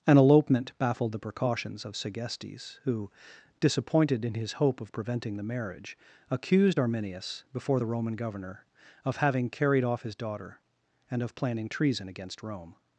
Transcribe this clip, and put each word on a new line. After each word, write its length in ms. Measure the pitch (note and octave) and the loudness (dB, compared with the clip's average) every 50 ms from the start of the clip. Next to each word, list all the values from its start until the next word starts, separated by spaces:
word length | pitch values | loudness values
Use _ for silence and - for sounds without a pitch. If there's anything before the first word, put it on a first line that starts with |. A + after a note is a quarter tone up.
| _ | _
An 100 | - D3 | 8 8
elopement 540 | C#3 C3 C3+ D3 D3+ D3 - C3+ A#2+ B2+ - _ _ | 10 10 10 8 8 8 6 2 2 2 -4 _ _
baffled 320 | C3+ A#2+ A#2 - B2 A2+ | -2 -2 0 -2 -4 -4
the 100 | G#2+ G#2 | -4 -6
precautions 640 | - A2 - - C3+ B2+ A#2 - - A2 G#2 G#2 - | -10 -10 -6 -2 -2 -2 -2 -2 -6 -10 -12 -12 -12
of 100 | A2 G2+ | -12 -12
Segestes; 840 | - - A2 G2+ A2+ A#2 A#2 - - G#2+ G2 G2 B2 - - - - _ | -8 -10 -8 -8 -8 -10 -10 -10 -10 -12 -12 -12 -14 -16 -18 -20 -6 _
who, 260 | C3+ A#2+ A2 G#2 G2+ _ _ - - - - _ _ _ _ | -2 -2 -2 -4 -10 _ _ -20 -20 -20 -20 _ _ _ _
disappointed 680 | - C#3+ - - A#2 - - D#3+ D#3 C#3 C#3 A2+ A2+ | 2 2 2 0 -4 2 2 4 4 4 2 -2 -2
in 80 | A#2 G#2 | -4 -4
his 200 | A2+ A2+ G#2+ - | -4 -6 -6 -2
hope 280 | - D3+ C#3 B2 - | 0 0 0 0 -2
of 140 | A2+ - - | -10 -8 -8
preventing 420 | A2+ G#2 A#2 B2 A#2+ - A#2 G2+ | -8 -4 -4 -4 -4 -4 -6 -6
the 80 | G2+ G#2 | -6 -6
marriage, 540 | A2 A#2+ B2+ A2+ G2 F2+ - G2 - - _ _ - - _ _ _ | -6 -6 -6 -6 -8 -10 -12 -14 -16 -18 _ _ -20 -20 _ _ _
accused 500 | C3 B2 - - F#3 F#3+ G3 G3 E3+ | -6 -6 0 2 4 6 6 4 4
Arminius, 680 | D3 B2+ A#2 A2+ A2+ G#2+ G2 F2+ F#2 - - - - _ _ | 2 2 2 0 -2 -4 -6 -8 -10 -12 -12 -14 -14 _ _
before 280 | - B2 - - C3+ | -10 -8 -2 0 0
the 100 | B2+ A#2+ | 2 2
Roman 300 | A2 A#2 A#2 A2+ A2+ A2+ | 0 -2 -2 -2 -4 -4
governor, 500 | G#2+ A#2 A2+ G2+ G2+ F#2 F#2 F#2+ - _ _ _ _ _ - - _ _ | -4 -6 -6 -6 -8 -10 -12 -14 -16 _ _ _ _ _ -20 -20 _ _
of 140 | C3+ C3+ - | -4 0 2
having 300 | D3+ C#3+ C3 C3 B2 A#2 | 0 2 2 2 -2 -2
carried 360 | - - D3+ C#3+ C#3 C3 B2 | 0 0 2 4 4 4 2
off 180 | A#2+ A#2+ A2+ | 2 -2 -4
his 140 | - A2+ G#2 | -6 -10 -10
daughter, 420 | - A#2 A2 G#2 G#2 F#2+ F#2 - _ _ _ _ _ _ _ _ _ _ _ | -8 -8 -8 -8 -10 -12 -16 -18 _ _ _ _ _ _ _ _ _ _ _
and 140 | C3 A#2+ | -4 -4
of 140 | A#2+ A#2 _ | -4 -4 _
planning 320 | - C#3+ B2+ A#2 A2+ A2 A2 | -4 -4 -2 -2 -4 -4 -6
treason 400 | - - D#3 C#3+ A#2+ - F#2+ F#2+ | -2 0 2 2 2 0 -6 -10
against 340 | F#2 - F#2+ F#2 - - | -12 -12 -12 -12 -12 -10
Rome. 320 | - A2 G#2+ F#2 E2+ E2 E2+ _ _ _ _ | -10 -10 -10 -10 -12 -16 -20 _ _ _ _